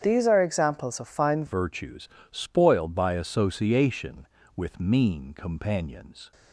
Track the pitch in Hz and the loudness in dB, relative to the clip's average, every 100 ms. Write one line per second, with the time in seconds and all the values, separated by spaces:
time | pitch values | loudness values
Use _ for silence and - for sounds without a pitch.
0 | 202 240 233 208 180 - 151 143 127 - | 2 2 4 4 4 2 0 0 -8 -8
1 | 120 - 147 151 147 95 90 - 69 - | -10 0 0 0 -2 -2 -2 -4 -12 -14
2 | - - - - - - 175 104 82 85 | -20 -20 -16 -12 -2 4 6 4 0 -2
3 | 92 87 85 - 98 - 107 120 139 - | 0 0 -2 0 0 0 0 2 2 -2
4 | - - - _ _ - 90 - 90 127 | -12 -14 -20 _ _ -8 -8 -4 0 2
5 | 117 78 67 73 87 80 107 101 78 - | 2 0 -10 -10 -8 -6 -4 -4 -4 -12
6 | - - - _ _ | -18 -20 -20 _ _